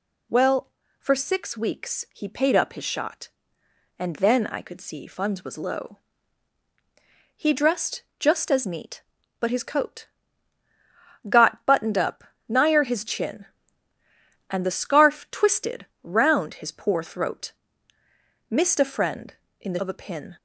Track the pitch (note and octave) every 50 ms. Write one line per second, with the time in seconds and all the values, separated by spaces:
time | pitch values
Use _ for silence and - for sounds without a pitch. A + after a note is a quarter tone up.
0 | _ _ _ _ _ _ G#3 B3 C4 C4+ C4+ B3+ - _ _ _ _ _ _ _
1 | _ - C#4 C4+ - - F#4+ F4+ - - - A3+ G#3 F3+ - - - - - -
2 | - _ _ - G3+ F#3+ _ - C4+ C#4 A3+ F#3 - - - - - - - D3+
3 | A#2+ - - _ - - _ _ _ _ _ _ _ _ _ _ _ _ _ _
4 | F#3+ F3+ D#3 - F#3+ G#3 B3 B3+ G#3 - - F#2 - - F3 E3+ - - E3 C#3+
5 | - F3 - - F#3+ G#3+ G3+ F3+ - - - D#3+ D3+ F3+ - - - - G#3 _
6 | _ _ _ _ _ _ _ _ _ _ _ _ _ _ _ _ _ _ _ _
7 | _ _ _ _ _ _ _ _ - D4+ D4 - C#4+ D#4 F4 - - - - -
8 | _ _ _ _ - C#4+ F4+ - - - C#4 C4 B3+ G3+ E3+ D#3+ - - - -
9 | _ _ _ _ _ _ _ _ - C#4 A#3+ B3 - - - G3 - - _ -
10 | - _ _ _ _ _ _ _ _ _ _ _ _ _ _ _ _ _ _ _
11 | - - - _ - G3+ G#3+ A#3+ A#3 - - _ _ - C#4 - - A3 G#3 G3+
12 | E3 - - _ - _ _ _ _ - A3 B3+ C#4+ D#4+ D#4 D4+ C#4+ A#3+ B3 G3
13 | - - - - F3+ C3 - - - - _ _ _ _ _ _ _ _ _ _
14 | _ _ _ _ _ _ _ _ _ _ - F#3 F3+ F#3 - - - - C#4 D4
15 | D4+ D4 C#4 - - _ - - - G#4 - - - - - - - _ _ _
16 | - E3+ F3 G#3+ B3+ D#4 D#4 G#3+ D#3 D#3 - - - - - - - G#3 F#3+ E3
17 | E3 - - - E3 - - _ - - _ _ _ _ _ _ _ _ _ _
18 | _ _ _ _ _ _ _ _ _ _ G#3+ C4+ F4+ F4 - - C#4 C#4 - -
19 | F#3+ D#3+ - - A3+ - - _ _ _ _ _ - G3+ F3 F3 F#3+ F3+ F#3 -
20 | - - F3 D3+ - F3+ F3 -